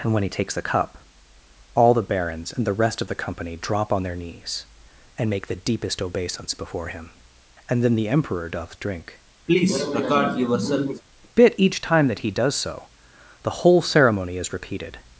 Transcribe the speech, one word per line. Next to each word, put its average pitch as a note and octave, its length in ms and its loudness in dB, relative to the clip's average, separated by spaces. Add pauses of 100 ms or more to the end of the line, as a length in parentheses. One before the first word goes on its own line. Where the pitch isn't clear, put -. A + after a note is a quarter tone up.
And A2+ 120 0
when G#2 100 2
he F#2+ 60 -2
takes - 260 -4
the F2 60 -4
cup, - 360 -2 (760)
all A#2+ 180 6
the A#2 100 2
barons E2+ 480 -4
and A#2 140 -2
the G2+ 80 0
rest A2 280 0
of F#2 60 -4
the G2 80 -6
company E2+ 400 -8
drop G#2+ 380 -2
on G2 100 0
their F2+ 120 -6
knees E2+ 500 -10 (520)
and A#2 120 -2
make G2 180 -4
the F#2+ 80 -4
deepest G#2 460 -4
obeisance F#2 520 -6
before - 340 -8
him, E2 240 -14 (580)
and A#2+ 140 2
then A#2+ 120 4
the A2 140 0
emperor F#2+ 400 0
doth E2+ 300 -10
drink. - 420 -8 (2000)
Bit A#3+ 240 8
each F#3+ 240 2
time D#3 260 4
that G#2+ 120 -2
he G#2+ 120 -2
does B2 240 0
so - 280 -6 (600)
the - 180 -4
whole F3 200 8
ceremony G2+ 560 4
is F2+ 140 -6
repeated. F2+ 460 -8 (220)